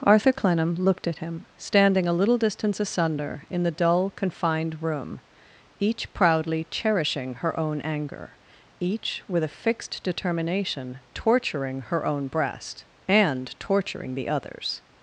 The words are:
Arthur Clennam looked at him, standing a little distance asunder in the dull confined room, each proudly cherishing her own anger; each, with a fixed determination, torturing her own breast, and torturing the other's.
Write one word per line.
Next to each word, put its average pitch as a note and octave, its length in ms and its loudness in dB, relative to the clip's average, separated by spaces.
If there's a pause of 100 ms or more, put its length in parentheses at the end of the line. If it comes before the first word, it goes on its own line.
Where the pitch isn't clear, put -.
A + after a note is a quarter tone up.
Arthur G#3+ 300 6
Clennam E3+ 420 2
looked F#3 320 2
at E3 120 -4
him, E3 260 -8 (120)
standing G3 500 4
a F3 60 2
little G3+ 240 4
distance G#3+ 420 0
asunder D#3 720 -2
in F3 140 0
the E3+ 80 2
dull F3 380 2
confined D#3+ 720 -2
room, C#3 400 -4 (580)
each G#3+ 340 -2
proudly D#3+ 580 2
cherishing D3+ 640 -2
her E3 240 -2
own D3+ 220 -2
anger; D3+ 520 -6 (460)
each, - 480 -4
with F3 160 2
a D#3 40 0
fixed - 560 -4
determination, E3+ 960 -2 (140)
torturing C3+ 680 0
her D#3+ 240 -2
own C#3+ 220 -2
breast, - 580 -4 (240)
and D3 500 2
torturing F#3+ 560 -2
the B2+ 140 -4
other's. - 540 -4 (200)